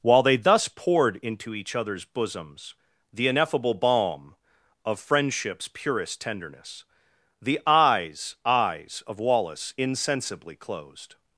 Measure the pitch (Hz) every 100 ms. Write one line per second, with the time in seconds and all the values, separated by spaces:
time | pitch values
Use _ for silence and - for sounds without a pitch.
0 | 117 127 131 131 139 220 - - - 170
1 | 123 95 117 107 - 107 98 123 104 95
2 | - 127 107 95 76 73 - - _ _
3 | _ 110 127 131 156 147 120 98 123 120
4 | 95 73 71 _ _ _ _ _ 110 104
5 | - 147 143 - 107 90 - - 147 117
6 | 85 - 117 101 80 67 - - _ _
7 | _ _ _ _ 117 151 - 156 147 107
8 | 82 76 - - 120 123 104 80 78 -
9 | - 107 117 120 85 76 - - 131 131
10 | - 139 - 90 82 76 - 90 71 -
11 | - - _